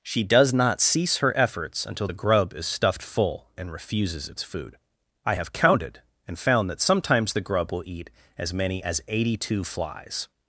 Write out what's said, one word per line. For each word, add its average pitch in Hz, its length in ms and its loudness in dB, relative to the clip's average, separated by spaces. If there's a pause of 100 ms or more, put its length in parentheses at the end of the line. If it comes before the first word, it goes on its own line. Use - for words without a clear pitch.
She - 200 -2
does 123 300 6
not 123 280 2
cease - 360 2
her 135 200 2
efforts 98 480 -2
until 101 220 -4
the 92 80 -4
grub 107 420 4
is 82 120 -8
stuffed - 360 0
full - 540 -2
and 85 160 -8
refuses 82 560 -4
its - 140 -12
food. 65 340 -10 (480)
I 110 100 0
have 87 200 -4
counted 104 480 2 (260)
and 85 120 -8
found 113 300 2
that 80 120 -6
sometimes 127 520 2
the 107 80 0
grub 90 320 -2
will 87 140 -4
eat 85 240 -10 (260)
as 87 160 -4
many 92 300 -2
as 85 240 -4
eighty 113 300 0
two 104 260 -2
Flies. - 640 -8 (220)